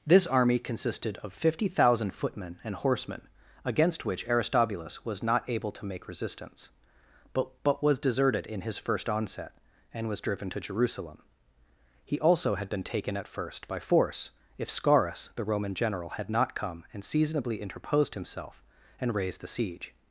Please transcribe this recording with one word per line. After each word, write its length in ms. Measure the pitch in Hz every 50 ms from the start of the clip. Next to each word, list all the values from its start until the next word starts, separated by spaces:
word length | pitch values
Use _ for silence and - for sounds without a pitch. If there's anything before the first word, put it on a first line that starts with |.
| _
This 200 | 147 165 190 185
army 320 | - 131 131 123 123 123
consisted 600 | 120 - - 120 107 - 123 104 - - 113 98
of 160 | - - 101 -
fifty 340 | - - 160 151 - 220
thousand 480 | 190 - - 135 123 120 107 110 98 -
footmen 420 | - - 127 - 107 92 87 87 - -
and 100 | 110 101
horsemen, 480 | - - 135 131 110 - - 104 - - - _ - - - - - -
against 400 | 131 113 147 151 180 - - -
which 240 | 110 92 - -
Aristobulus 800 | 120 120 120 117 - - 127 117 110 104 85 82 80 - - -
was 160 | 117 107 95
not 260 | 113 113 117 120 -
able 240 | - 120 110 104 104 -
to 120 | - -
make 220 | 98 95 90 -
resistance, 640 | - 90 - 117 101 - - 87 85 - - - - _ _ _ _ _ _ _ _ _ - _ - _
but 180 | 135 123 - - _ _
but 200 | 147 139 - 147
was 160 | 147 143 -
deserted 480 | - 135 113 123 139 135 113 98 85
in 140 | - 110 101
his 180 | 85 113 104 -
first 280 | - - 110 98 -
onset, 440 | - 107 107 110 107 - - 82 78 _ _ _ _ _ _ _ _ -
and 160 | 117 113 110
was 120 | 107 -
driven 280 | - 113 101 - 101 95
to 80 | - 104
Jerusalem; 640 | 90 - 98 107 123 113 - - 87 80 76 - _ _ _ _ _ _ _ _ _ _ _ _ _ _ _ _ _
he 160 | - 147 -
also 360 | 139 165 180 160 - 123 101
had 120 | 92 101
been 160 | 95 107 95 90
taken 320 | - - 110 - - 101
at 120 | 98 95
first 400 | - - - 90 80 - - -
by 100 | - 98
force, 540 | 95 - - 175 165 110 76 - - - - _ _ _ _ _
if 140 | - 120 -
Scaurus, 580 | - - - 147 147 135 92 85 85 - - - -
the 80 | - 104
Roman 320 | 104 107 104 101 98 95
general, 340 | - 120 110 104 90 85 82
had 220 | - - 101 101
not 240 | 107 113 127 - -
come 280 | - - 92 85 85 - - -
and 100 | 101 98
seasonably 560 | - - 151 156 147 160 151 117 123 113 101
interposed 540 | 104 98 - - - - - 151 147 - -
himself, 480 | 104 90 - - 92 78 - - - _ _ _ _ _ - - -
and 140 | 127 120 107
raised 280 | 104 95 92 - -
the 60 | -
siege. 460 | - - - 117 95 85 - - - _ _ _ _